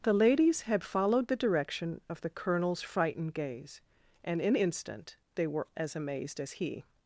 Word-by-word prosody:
The 220 Hz, -, +4 dB
ladies 275 Hz, +11 st, +6 dB
had 210 Hz, -5 st, 0 dB
followed 210 Hz, +6 st, +2 dB
the 260 Hz, -, +2 dB
direction 170 Hz, -, 0 dB
of 170 Hz, -2 st, -8 dB
the 165 Hz, -, -4 dB
Colonel's 175 Hz, 0 st, -1 dB
frightened 165 Hz, -2 st, -1 dB
gaze, 140 Hz, -6 st, -7 dB, 0.4 s
and 170 Hz, -1 st, -2 dB
in 210 Hz, +9 st, +4 dB
instant 185 Hz, -, -1 dB, 0.2 s
they 165 Hz, -2 st, +1 dB
were 155 Hz, 0 st, -3 dB
as 160 Hz, -1 st, -4 dB
amazed 140 Hz, -1 st, -5 dB
as 135 Hz, -2 st, -6 dB
he. -, -, -6 dB
170 Hz, 170 wpm, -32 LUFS, 155-210 Hz, 0.4 s, ladies